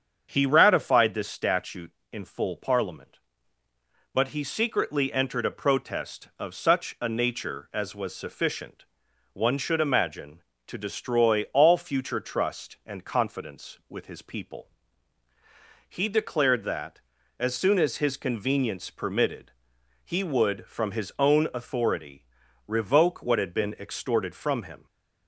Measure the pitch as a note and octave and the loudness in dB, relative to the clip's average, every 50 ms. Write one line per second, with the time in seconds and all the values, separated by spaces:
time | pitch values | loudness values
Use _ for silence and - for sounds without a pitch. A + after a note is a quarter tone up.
0 | _ _ _ _ _ _ - C#3 C#3 C3 C#3+ D#3 F3+ G#3 F#3+ D#3 - - C3+ A#2+ | _ _ _ _ _ _ 0 0 2 6 8 8 8 8 6 4 2 4 6 6
1 | A#2 A2 F#2+ G#2+ G2+ - - - - G2+ F#2 F2+ - - - F#2 E2+ E2 _ _ | 6 6 2 -2 -4 -4 -6 -4 0 0 0 0 -2 -6 -12 -10 -12 -12 _ _
2 | _ _ - G#2+ F#2+ - _ - A2 F#2+ E2+ - - - B2+ B2 A2 F#2 E2 C#2+ | _ _ -10 -10 -10 -10 _ -4 -4 -4 -4 -6 -2 0 2 2 2 -2 -6 -12
3 | C2 _ _ _ _ _ _ _ _ _ _ _ _ _ _ _ _ _ _ _ | -18 _ _ _ _ _ _ _ _ _ _ _ _ _ _ _ _ _ _ _
4 | _ _ _ B2+ C3+ C3 D3 D3+ C#3+ - - - A3+ A3+ - G#3 - - D3 C#3+ | _ _ _ -2 -2 0 -4 -6 -6 -6 -2 -2 -2 0 0 -2 -2 0 0 -2
5 | C3+ C3 A2 C3 C3+ B2+ - B2 A2 G#2 - - - C#3+ C3+ C3 - - G2+ D#2+ | -2 0 0 -2 -2 0 -2 -2 -2 -2 -4 0 2 2 2 2 0 -4 -6 -6
6 | D2 - - - - - _ _ A2 F#2 - - - E3 E3+ F3 - - - _ | -6 -6 -12 -18 -18 -20 _ _ -10 -8 -8 -2 2 2 2 2 0 -12 -8 _
7 | A#2+ A#2 A2+ A#2 B2 B2 A#2 - - E2+ C#2 C#2 D2 _ - G#2+ G#2 F#2+ - G2+ | -6 -4 -2 -2 -2 -2 -4 -6 -8 -8 -8 -10 -12 _ -6 -6 -6 -6 -6 -6
8 | G2 F#2 - - - F2+ - - E3 D#3 - - - B1 _ _ - _ _ _ | -8 -8 -6 -8 -12 -12 -6 -2 -4 -4 -2 -6 -12 -14 _ _ -20 _ _ _
9 | _ _ _ _ _ _ _ F#2+ G#2+ A#2 C3+ C#3 - - E3 D#3 D#3 C#3+ C3+ A2+ | _ _ _ _ _ _ _ 0 0 0 0 0 -2 -2 0 0 0 2 2 2
10 | F2+ D#2+ D2+ E2+ D2+ C#2+ D2+ F2 _ _ _ _ _ - - A2+ G2+ G2+ - - | 0 0 -4 -12 -14 -14 -16 -20 _ _ _ _ _ -14 -10 -8 -8 -8 -8 -8
11 | - - A#2+ A#2+ A#2 A2+ A2 G#2+ G#2 - - C3+ D3+ E3 F3 E3 - - C#3 C3+ | -6 0 2 4 4 4 4 0 -2 -2 2 4 6 6 4 2 -2 -6 -6 -4
12 | B2+ - B2+ A2 - - - A2+ F2 D#2 - - - - - _ _ - G#2 F#2 | -4 -4 -6 -6 -6 -4 -4 -2 -2 -2 -4 -10 -16 -18 -20 _ _ -12 -12 -12
13 | - - - B2+ A2+ G#2+ - - D#2 D#2 C#2+ C#2+ - - - _ _ _ G#2 F#2+ | -12 -4 -2 -2 -2 0 -4 -12 -12 -12 -16 -16 -18 -20 -20 _ _ _ -12 -12
14 | - - F2 - - - - G#2+ F#2 _ - A1+ - _ _ _ _ _ _ _ | -12 -12 -16 -16 -14 -10 -10 -10 -10 _ -14 -16 -16 _ _ _ _ _ _ _
15 | _ _ _ _ _ _ _ _ _ _ - - - - - _ _ _ - - | _ _ _ _ _ _ _ _ _ _ -20 -20 -20 -20 -20 _ _ _ -6 -4
16 | G3 A3 G3 A3 G#3+ - - D#3+ C#3 C3 B2+ A2+ G2+ G2+ F2 D2+ D2+ D#2+ _ - | -4 0 0 -2 -2 0 0 2 4 4 4 2 0 -4 -4 -4 -6 -10 _ -20
17 | _ _ _ _ _ _ _ _ A#2+ B2+ B2+ - - F#3+ G#3 F#3+ D#3+ C3+ - - | _ _ _ _ _ _ _ _ -4 -4 -2 0 2 2 4 4 2 0 0 -2
18 | D3 C#3+ C3 - - B2+ A#2+ G#2+ F#2+ C3 C#3 C#3 C3 A#2 G2 F2+ - - _ - | -2 -2 -2 -2 -4 -4 -4 -2 -2 -2 0 0 0 -2 -4 -6 -10 -14 _ -6
19 | - G2 F#2+ A#2 A#2+ F#2+ D#2+ C2 - _ _ _ _ _ _ _ _ _ _ _ | -6 -2 2 2 2 0 0 -8 -16 _ _ _ _ _ _ _ _ _ _ _
20 | _ - E3+ F#3 G3 E3+ C#3+ B2 A2 G#2 G2+ G2+ - - - - A2+ G#2 G2+ A2+ | _ -4 -4 -4 -2 0 2 2 2 2 2 -4 -10 -14 -4 -4 -2 -2 -2 -4
21 | G2+ - - - C#3 C#3+ D3 D3+ D#3 D#3 - B2 A2 - - B2 A#2+ A2 F#2+ E2 | -6 -6 0 2 4 4 4 4 2 0 -4 -8 -8 -4 -2 0 0 0 0 -2
22 | D#2+ C#2+ C#2 C#2 _ _ _ _ _ _ _ _ _ - A2 A2+ G#2+ F#2+ B2+ D3 | -6 -14 -18 -20 _ _ _ _ _ _ _ _ _ -2 -2 -2 0 4 6 6
23 | E3+ F3 F3 - - A#2+ A#2+ G#2+ G2 F2 F2 G#2+ G#2 G#2 G2 - G2+ - - - | 6 4 0 -4 0 0 2 2 2 0 0 -2 -2 -2 -4 -8 -10 -10 -10 -8
24 | - B2+ A#2+ A2 F#2+ F2+ F2+ - - D3+ C#3 B2 F#2+ - D#2+ - - _ _ _ | -2 0 0 2 0 -2 -8 -4 -2 -2 -2 -2 -4 -10 -14 -16 -18 _ _ _
25 | _ _ _ _ _ | _ _ _ _ _